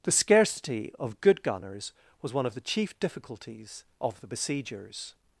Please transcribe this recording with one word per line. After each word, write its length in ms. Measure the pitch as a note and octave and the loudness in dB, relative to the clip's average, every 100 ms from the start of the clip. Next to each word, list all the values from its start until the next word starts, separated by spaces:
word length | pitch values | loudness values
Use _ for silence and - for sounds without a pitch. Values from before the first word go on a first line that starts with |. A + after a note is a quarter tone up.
The 80 | - | 2
scarcity 800 | - - G#3 G#3+ - - A2+ - - | 0 8 8 8 0 -6 -6 -6 -8
of 240 | B2+ G#2+ | -8 4
good 220 | G3 F#3+ | 6 6
gunners 480 | - F#2+ F#2+ G2 - _ _ _ | 0 -4 -8 -12 -12 _ _ _
was 100 | C3+ | -4
one 140 | C3 B2 | -2 -2
of 80 | |
the 60 | A#2+ | -4
chief 380 | - G#3+ G#3+ - | -4 -2 -2 -2
difficulties 840 | F#3 - - A2+ - A2+ A2 - _ _ | -4 -4 -12 -14 -14 -16 -16 -18 _ _
of 200 | A#2 G#2+ | -6 -6
the 80 | G2+ | -10
besiegers. 880 | A#2+ - C#3+ A#2+ G#2 G2 - - _ _ _ | -6 -2 -4 -4 -12 -12 -14 -14 _ _ _